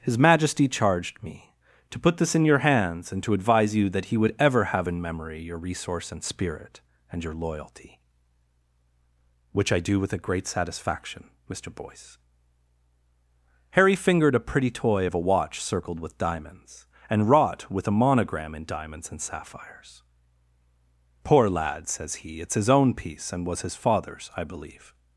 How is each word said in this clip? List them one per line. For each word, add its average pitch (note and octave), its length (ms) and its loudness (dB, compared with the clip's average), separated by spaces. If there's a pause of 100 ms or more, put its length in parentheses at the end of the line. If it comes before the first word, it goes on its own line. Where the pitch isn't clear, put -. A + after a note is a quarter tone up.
His A#2+ 160 -2
Majesty D3+ 500 4
charged F#2+ 540 0
me - 320 -14 (380)
to - 80 -10
put E3+ 180 2
this E3 160 0
in D#3+ 120 4
your D3 140 4
hands G2 520 0
and F#2+ 100 -4
to G#2 140 0
advise G#2+ 400 4
you G#2 160 4
that F#2+ 140 -2
he A#2+ 120 -2
would G#2+ 220 2
ever B2+ 260 4
have F2+ 240 -2
in F2 140 -4
memory D#2+ 400 -8
your E2+ 160 -10
resource F2 520 -6
and E2+ 140 -12
spirit - 560 -8 (320)
and F2 100 -8
your D#2+ 120 -8
loyalty. D#2+ 680 -10 (1500)
Which G2+ 200 0
I F#2 80 2
do G2 200 0
with F#2+ 140 -2
a F#2+ 40 -6
great F#2 300 -4
satisfaction, - 840 -8 (200)
Mister - 200 -12
Boyce." - 480 -18 (1500)
Harry F#3+ 240 6
fingered D#3 400 4
a A2+ 40 4
pretty B2+ 300 0
toy G#2 360 0
of F2+ 120 -2
a F2 100 0
watch F2+ 340 0
circled F2 380 -6
with D#2+ 180 -12
diamonds, E2 680 -8 (240)
and G#2+ 180 4
wrought C3 400 4
with F#2+ 200 -4
a G#2 40 0
monogram G#2 600 0
in D#2 120 -12
diamonds D#2 440 -10
and D#2 100 -12
sapphires. - 840 -14 (1200)
"Poor B2+ 260 6
lad," D#2+ 380 -4
says - 280 -8
he. D#2+ 240 -12
"It's E2+ 140 -8
his G#2+ 160 0
own C3+ 240 6
piece - 380 -10
and F2 160 -6
was F2 140 -6
his F#2 120 -8
father's, - 640 -2
I F2 80 -8
believe. D2+ 500 -16 (220)